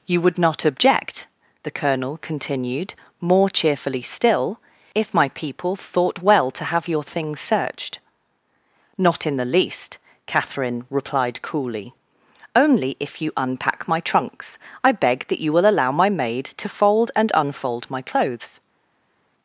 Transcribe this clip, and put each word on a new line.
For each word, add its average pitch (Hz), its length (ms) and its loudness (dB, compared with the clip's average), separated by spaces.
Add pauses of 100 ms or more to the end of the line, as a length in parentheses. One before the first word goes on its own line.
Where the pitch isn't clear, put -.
"You 175 140 2
would 175 180 2
not 165 260 0
object," - 600 2 (360)
the 151 80 -6
Colonel 135 460 -2
continued, 139 800 -4 (240)
more 190 300 4
cheerfully 139 520 0
still, 170 600 0 (340)
"if 214 180 -2
my 156 160 4
people 175 460 -6
thought - 460 -2
well 175 300 4
to - 140 -6
have 170 220 -2
your 156 160 0
things 151 380 -6
searched?" - 580 -4 (1000)
"Not 175 300 2
in 147 80 0
the 127 100 -2
least," - 520 -2 (280)
Catherine 123 640 -2
replied 131 520 -2
coolly, 120 540 -6 (600)
"only 226 460 4
if - 200 -8
you 156 140 -4
unpack - 540 -4
my 165 100 2
trunks, - 580 -4 (280)
I 131 80 4
beg 127 340 0
that - 140 -4
you 156 100 0
will 175 180 6
allow 143 220 2
my 170 180 2
maid 135 360 -2
to - 240 -8
fold 214 480 2
and 220 180 2
unfold 139 560 -2
my 131 100 -6
clothes." 139 600 -4 (840)